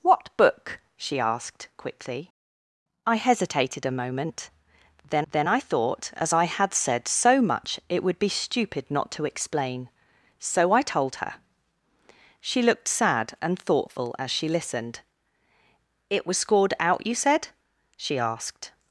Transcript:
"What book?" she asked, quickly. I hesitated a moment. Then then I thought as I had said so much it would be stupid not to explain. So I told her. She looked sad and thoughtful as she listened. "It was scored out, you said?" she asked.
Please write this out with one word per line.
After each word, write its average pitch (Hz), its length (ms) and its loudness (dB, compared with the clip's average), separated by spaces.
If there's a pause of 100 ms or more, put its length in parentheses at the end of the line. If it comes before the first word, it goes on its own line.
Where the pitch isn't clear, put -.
"What - 360 2
book?" - 440 2 (140)
she - 240 -6
asked, 117 580 -4
quickly. 131 540 -10 (720)
I 226 100 4
hesitated 180 720 0
a 131 60 0
moment. 131 580 -6 (600)
Then 151 220 0
then 151 160 0
I 220 140 2
thought - 540 -2
as - 180 -2
I 165 120 4
had 190 300 0
said - 340 -2
so 262 320 4
much 160 480 -2
it 180 160 -2
would 180 140 -2
be 202 100 0
stupid - 600 -4
not 143 220 -2
to 151 120 -6
explain. 127 680 -4 (480)
So 180 340 2
I 247 100 6
told 139 340 -2
her. - 200 -8 (1040)
She - 220 -2
looked - 260 2
sad 131 520 0
and 175 180 -2
thoughtful 123 600 -2
as 131 120 -8
she - 180 -4
listened. 123 520 -6 (1080)
"It 202 160 -2
was 185 120 -2
scored 196 420 2
out, 170 260 0
you 226 80 -2
said?" 294 340 2 (480)
she - 220 -4
asked. - 540 -6 (200)